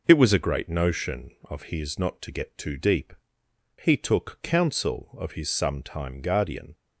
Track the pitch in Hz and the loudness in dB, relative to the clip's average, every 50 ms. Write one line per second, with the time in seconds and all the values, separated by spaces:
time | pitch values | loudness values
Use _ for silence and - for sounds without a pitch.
0 | _ - 165 151 135 101 104 87 - 92 73 69 - - 85 85 87 87 82 - | _ 8 8 8 8 6 6 2 2 0 -2 -2 -2 -2 0 2 2 2 2 0
1 | - - 67 - - - _ _ - - 76 71 - - - 80 76 73 - - | -6 -6 -8 -8 -10 -16 _ _ -12 -10 -10 -10 -8 -6 -6 -4 -4 -4 -4 -2
2 | 92 90 - _ - - 69 - - _ _ - - 78 71 69 - 101 98 76 | -2 -4 -4 _ -16 -10 -8 -8 -8 _ _ -10 -8 -8 -8 0 2 2 2 2
3 | - _ - _ _ _ _ _ _ _ _ _ _ _ _ _ - 165 156 - | -2 _ -20 _ _ _ _ _ _ _ _ _ _ _ _ _ 2 2 2 2
4 | - - 110 90 - - - _ - - - 170 180 156 - - - 73 62 - | 2 2 0 2 0 -4 -14 _ -4 0 2 2 2 2 0 0 -2 -2 -4 -4
5 | - _ - - 82 90 - 82 76 - - - - 71 71 69 67 - - 78 | -8 _ -10 -8 -8 -6 -6 -6 -4 -2 -2 0 0 -2 -2 -4 -10 -8 -8 -8
6 | 71 65 65 67 67 87 92 104 104 85 67 - - - 82 _ _ _ _ _ | -8 -8 -8 -6 -2 0 2 2 0 0 -4 -10 -10 -14 -20 _ _ _ _ _